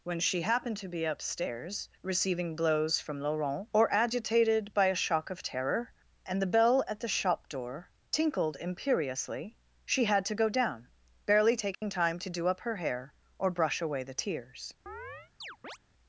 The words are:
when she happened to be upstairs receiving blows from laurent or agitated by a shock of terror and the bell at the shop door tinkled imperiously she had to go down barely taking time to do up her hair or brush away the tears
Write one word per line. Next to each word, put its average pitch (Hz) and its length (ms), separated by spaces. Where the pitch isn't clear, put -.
when 170 160
she 175 220
happened 226 360
to 196 100
be 165 180
upstairs 156 800
receiving 180 540
blows 156 440
from 143 200
laurent 151 520
or 214 220
agitated 226 800
by 190 140
a 185 80
shock 160 340
of 180 140
terror 151 500
and 190 160
the 190 80
bell 233 380
at 208 140
the 233 60
shop - 420
door 131 420
tinkled 180 500
imperiously 170 1000
she 262 200
had 202 200
to 214 100
go 220 140
down 190 380
barely 214 280
taking 202 360
time 170 260
to 180 140
do 170 160
up 180 140
her 226 160
hair 131 360
or 185 140
brush 165 280
away 151 220
the 131 160
tears 127 560